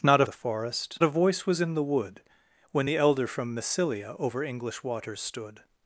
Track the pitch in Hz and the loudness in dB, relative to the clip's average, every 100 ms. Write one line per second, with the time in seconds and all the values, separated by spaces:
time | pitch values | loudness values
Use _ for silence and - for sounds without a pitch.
0 | 143 139 135 - 123 110 120 - - - | 6 6 4 0 -6 -4 -6 -8 -10 2
1 | 165 156 185 185 - 170 170 156 143 139 | 2 4 2 2 -2 0 0 -2 0 0
2 | 95 95 _ _ _ _ _ 147 139 156 | -2 -12 _ _ _ _ _ -2 0 4
3 | 147 135 120 - 120 117 - - 175 104 | 4 4 0 -4 -4 -4 -4 -2 0 -2
4 | 104 - 135 120 147 123 120 - 131 113 | -6 -4 -4 -2 -6 -6 -8 -6 -6 -6
5 | 113 104 - - 107 107 _ _ | -6 -10 -10 -10 -12 -16 _ _